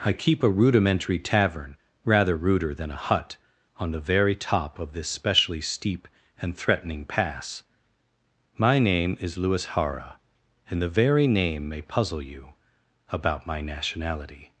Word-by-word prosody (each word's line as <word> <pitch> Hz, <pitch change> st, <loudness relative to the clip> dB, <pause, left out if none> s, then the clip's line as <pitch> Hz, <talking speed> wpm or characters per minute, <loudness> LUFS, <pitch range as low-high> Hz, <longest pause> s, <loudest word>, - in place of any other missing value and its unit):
I -, -, +2 dB
keep 160 Hz, -1 st, +1 dB
a 120 Hz, -, +5 dB
rudimentary 100 Hz, -4 st, +4 dB
tavern, 85 Hz, -10 st, 0 dB, 0.3 s
rather 105 Hz, -5 st, +5 dB
ruder 85 Hz, -2 st, +1 dB
than 80 Hz, +1 st, -8 dB
a 70 Hz, -, -10 dB
hut, -, -, -1 dB, 0.4 s
on 85 Hz, -, -4 dB
the 80 Hz, -, -5 dB
very 100 Hz, +6 st, +3 dB
top 85 Hz, -7 st, -3 dB
of 80 Hz, -3 st, -8 dB
this 85 Hz, -2 st, -7 dB
specially 80 Hz, -3 st, +3 dB
steep 90 Hz, +3 st, -4 dB, 0.3 s
and 90 Hz, -1 st, -5 dB
threatening 75 Hz, -3 st, -1 dB
pass. -, -, -3 dB, 1.0 s
My 130 Hz, +5 st, +5 dB
name 90 Hz, -6 st, +2 dB
is 90 Hz, -1 st, -6 dB
Louis 95 Hz, 0 st, 0 dB
Hara, 65 Hz, -3 st, -4 dB, 0.6 s
and 85 Hz, -, -2 dB
the 90 Hz, -, -1 dB
very 140 Hz, +10 st, +4 dB
name 85 Hz, -, 0 dB
may 75 Hz, 0 st, -9 dB
puzzle 80 Hz, -, -2 dB
you 70 Hz, +1 st, -15 dB, 0.6 s
about -, -, -2 dB
my 80 Hz, -2 st, -5 dB
nationality. 75 Hz, -1 st, -6 dB
85 Hz, 150 wpm, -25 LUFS, 75-100 Hz, 1.0 s, a